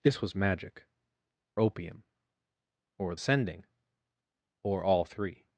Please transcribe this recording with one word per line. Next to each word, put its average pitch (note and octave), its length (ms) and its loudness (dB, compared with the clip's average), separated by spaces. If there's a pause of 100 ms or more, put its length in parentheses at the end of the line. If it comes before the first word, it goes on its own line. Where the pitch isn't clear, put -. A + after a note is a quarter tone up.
This C#3 160 4
was G#2 140 -4
magic, F#2+ 540 -2 (720)
opium, F#2+ 440 -2 (920)
or F2 220 -4
Sending, A2+ 460 -2 (960)
or G2 200 -2
all F2+ 220 4
three. F#2+ 400 -8 (120)